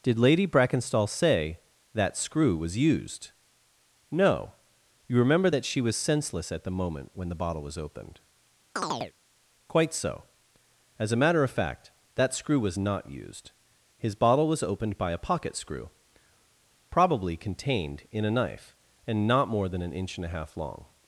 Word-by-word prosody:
'Did 125 -3 +2
Lady 155 +11 +6
Brackenstall 125 - +3
say 80 -5 +2 0.3
that - - 0
screw 155 - +2
was 85 +5 -5
used?' 155 +5 0 0.8
'No, - - +2 0.6
you 120 - +2
remember 160 +10 +6
that 140 -7 +1
she 140 - -1
was 115 -3 +1
senseless 155 -2 -1
at - - -7
the - - -6
moment 90 -7 -5
when 90 -2 -8
the 90 0 -7
bottle 85 -3 -4
was 70 +4 -11
opened.' 75 -2 -12 1.5
'Quite 160 -1 +3
so. 165 - -4 0.7
As 110 +1 -2
a 115 +3 +2
matter 155 -1 +6
of 130 - +1
fact, - - -4 0.2
that 130 +1 +2
screw 145 +2 +1
was 100 -3 -2
not 100 -4 -2
used. 65 -3 -15 0.4
His 110 -3 -4
bottle 125 +8 +5
was 160 -1 0
opened 100 +2 -3
by 90 -3 -2
a 85 - -7
pocket - - -2
screw, - - -8 1.0
probably 140 - +3
contained 90 - -4
in 110 0 -2
a 105 - +1
knife, 125 +1 -2 0.3
and 105 -2 0
not 130 +4 +5
more 105 -4 -1
than 90 0 -5
an 85 -1 -7
inch 95 0 -6
and 90 - -6
a 85 +1 -8
half 80 -4 -9
long. - - -9
110 Hz, 165 wpm, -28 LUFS, 90-135 Hz, 1.5 s, Lady